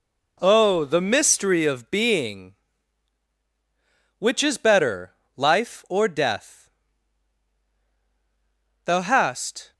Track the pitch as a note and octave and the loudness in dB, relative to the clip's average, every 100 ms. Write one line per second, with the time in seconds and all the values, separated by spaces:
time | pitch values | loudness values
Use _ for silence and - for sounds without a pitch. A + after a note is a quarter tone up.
0 | _ _ _ _ F#3 A3 G#3+ F3+ C#3 E3+ | _ _ _ _ 2 4 4 0 0 -2
1 | F#3 C4+ D#4 - G3 F3 D#3 B2+ A#2 G3 | 0 0 2 0 0 0 0 -2 -6 -2
2 | A#3+ F#3+ A#2 G2 F#2 _ _ _ _ _ | 0 0 -4 -10 -18 _ _ _ _ _
3 | _ _ _ _ _ _ _ _ _ _ | _ _ _ _ _ _ _ _ _ _
4 | _ _ G#3+ B3+ D4 A#3+ A3 G3 C#3 F#2 | _ _ -2 0 -2 0 2 4 2 -4
5 | F2+ _ _ - C#3 F3+ A#3 - _ F#3 | -14 _ _ -2 2 2 0 -12 _ -2
6 | G#3+ D3+ C3+ G2 - - _ _ _ _ | -2 -2 -2 -4 -10 -20 _ _ _ _
7 | _ _ _ _ _ _ _ _ _ _ | _ _ _ _ _ _ _ _ _ _
8 | _ _ _ _ _ _ _ _ - F3+ | _ _ _ _ _ _ _ _ -4 -4
9 | F3+ B3+ D#3+ B2 - - - | 0 0 0 -4 -14 -14 -20